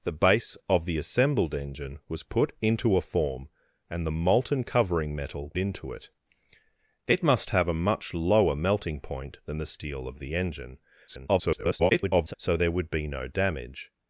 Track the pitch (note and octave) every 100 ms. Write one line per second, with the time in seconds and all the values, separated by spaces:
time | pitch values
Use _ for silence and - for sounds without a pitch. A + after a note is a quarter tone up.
0 | - D#2 F#2+ A2 - - - F2+ E2 D#2+
1 | - - C#3+ B2+ E2 D2 C#2+ C#2 C#2 C#2+
2 | _ D#2+ - A2+ D3+ - A2 A2+ A#2 F#2+
3 | - F2 D2 C2 C#2 _ _ _ _ E2+
4 | E2 D#2+ F2 A2+ - C3 A#2+ B2 G2 E2+
5 | D2+ D2 C#2 C#2+ D2 F2+ G2 F#2+ C2+ A#1
6 | - _ _ _ _ - _ _ _ _
7 | - F3+ D#3+ B2+ - G2 F2 E2 F2+ G#2+
8 | - E2+ E2+ G#2+ F2+ C#2+ F2 G#2 F2 D2
9 | - C2+ C#2 - - D#2 D2+ - D2+ C2+
10 | B1+ C2+ C2+ E2 F#2 D#2 B1 C2 _ _
11 | - C2+ C2+ F#2 - D#2 D2+ - F2 -
12 | F#2+ F2+ D#2+ - - E2+ E2+ F2 E2 D#2+
13 | D2+ C#2 C2 F#2+ F#2+ D2 B1 C2 - _